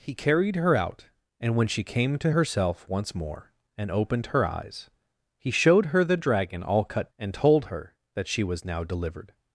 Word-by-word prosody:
He 140 -1 -9
carried 170 - +2
her 170 -2 +4
out, - - -4 0.3
and 115 0 -1
when 115 -1 +3
she 110 +1 -2
came 125 +6 -1
to 160 +2 +1
herself 105 - 0
once 95 +2 -4
more, 80 -4 -9 0.2
and 105 -2 -6
opened 110 +3 -1
her - - +2
eyes, - - -9 0.5
he 130 - -5
showed 170 - +6
her 180 +3 +3
the 180 +1 +3
dragon 95 - -1
all 105 +2 +1
cut - - -5
and 100 -2 -7
told 150 +2 +5
her - - -11 0.2
that - - -5
she - - -1
was 90 -3 -4
now 85 -2 -5
delivered. 85 -2 -7
115 Hz, 195 wpm, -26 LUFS, 95-155 Hz, 0.5 s, showed